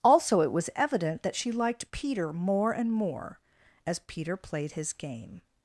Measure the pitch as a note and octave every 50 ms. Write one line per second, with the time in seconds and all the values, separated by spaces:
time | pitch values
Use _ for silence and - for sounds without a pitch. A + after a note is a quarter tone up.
0 | - A#3 C#4 E4+ - - A#3 F3+ D#3 C3+ G2+ E3 E3 - - - C#4 D4 C#4 G3+
1 | E3+ D#3 D#3+ - - G3+ - - - A#3+ A3+ A#3 A#3 A#3 A#3+ _ - _ - -
2 | - C#4+ C4+ G3+ E3+ D#3 D3+ E3+ F3 F#3+ G3 G3 G#3 A3+ - - A#3+ A3+ A3+ A3
3 | G#3+ F3 C3+ - - - - _ _ _ _ _ _ _ _ _ _ - F3 -
4 | _ - - E3+ D#3 E3+ F#3 G3 - - - D3+ D3 D3+ - E3 D3+ - - -
5 | - D3+ - - - - G3 F3 _ _ _ _